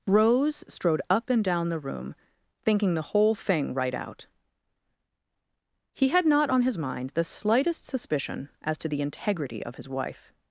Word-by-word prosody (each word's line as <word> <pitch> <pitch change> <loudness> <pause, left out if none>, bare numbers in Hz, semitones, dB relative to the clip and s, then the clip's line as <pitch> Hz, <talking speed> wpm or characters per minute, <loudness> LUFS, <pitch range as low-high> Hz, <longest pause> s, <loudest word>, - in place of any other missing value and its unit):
Rose 240 +9 +4
strode 165 -3 0
up 225 +7 +2
and 235 -4 +3
down 175 -3 0
the 165 -1 -2
room, 70 - -7 0.5
thinking 205 -5 +3
the 155 -2 -4
whole 215 +1 +4
thing 165 -10 -1
right 130 -1 -1
out. - - -7 1.7
He 270 -1 +3
had 360 +4 +4
not 295 -1 +5
on 255 -1 +4
his 255 -4 0
mind 130 -4 -4
the 165 - +2
slightest 250 - 0
suspicion 150 - -3
as 155 0 -2
to - - -2
the 145 -2 -2
integrity 145 - -3
of 120 - -9
his 135 - -10
wife. 135 0 -6
175 Hz, 165 wpm, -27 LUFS, 145-235 Hz, 1.7 s, not